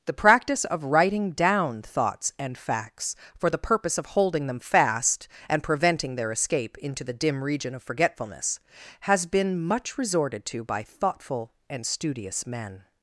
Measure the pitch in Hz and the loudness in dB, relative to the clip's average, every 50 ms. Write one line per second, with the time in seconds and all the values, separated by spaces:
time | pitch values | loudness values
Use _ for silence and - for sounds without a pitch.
0 | _ - 151 - - 208 226 247 - - 277 - - - 170 170 151 135 147 156 | _ -6 -6 6 8 8 8 8 6 -2 -2 -2 -2 -4 -4 -4 0 4 6 6
1 | 175 196 202 208 208 190 147 165 170 180 202 202 175 139 117 110 107 - - 139 | 6 6 2 -2 -4 -4 0 2 2 4 4 4 2 0 -2 -6 -10 -4 -2 0
2 | 120 104 95 _ - - - - 139 131 127 - - - 120 113 107 - _ - | 0 0 0 _ -6 -8 -6 -4 -6 -6 -6 -8 -4 -2 -2 -2 -2 -8 _ -8
3 | - - - - - - _ - - 165 160 156 - - 226 214 - 170 - - | -8 -8 -8 -8 -16 -20 _ -2 -2 -2 -2 -2 0 0 0 0 2 -2 -2 -2
4 | 143 - - 202 196 185 165 156 143 135 123 120 - - - 185 151 117 110 113 | -6 0 2 2 2 2 2 0 -2 -2 -4 -6 -4 2 4 4 6 4 2 0
5 | 127 - - - - - - - - - 151 156 147 - 156 143 165 175 170 156 | 0 0 -2 -2 -6 -20 -20 -20 -4 -2 -2 -2 2 0 0 4 4 2 2 2
6 | - 131 127 120 117 110 110 - - - 156 143 113 - - - - 143 135 - | -4 -6 -4 -4 -4 -4 -2 -4 -2 0 0 -2 -2 -4 -10 -10 -8 -8 -8 -6
7 | 135 127 120 117 156 156 139 135 135 143 147 139 - 131 131 127 - - 123 117 | -8 -8 -6 0 0 0 0 0 -2 -2 -4 -2 -4 -8 -8 -10 -10 -10 0 0
8 | 165 170 - - 120 107 92 - - - - - _ _ - - - - - _ | 0 0 0 -4 -10 -10 -8 -8 -6 -6 -6 -6 _ _ -20 -20 -20 -20 -20 _
9 | - - 202 190 180 165 - 196 196 196 185 175 165 170 208 254 - - - - | 2 2 2 2 2 0 0 2 2 2 0 -2 0 -2 -2 -2 -4 -8 -6 -6
10 | 262 208 175 170 147 135 - 104 - - - 117 113 - 107 104 107 - - _ | -4 0 0 0 0 0 -4 -8 -8 -8 -8 -8 -6 -4 -6 -6 -6 -10 -4 _
11 | 202 190 - _ - - 139 120 113 - _ _ _ _ 143 127 113 - - - | 0 0 0 _ -8 -6 -4 -6 -6 -8 _ _ _ _ -10 -8 -6 -6 -6 -4
12 | - 156 139 123 101 92 - - - 123 120 117 110 101 95 95 95 _ _ _ | -4 -4 -4 -4 -8 -8 -8 -8 -6 -6 -6 -8 -8 -10 -12 -16 -20 _ _ _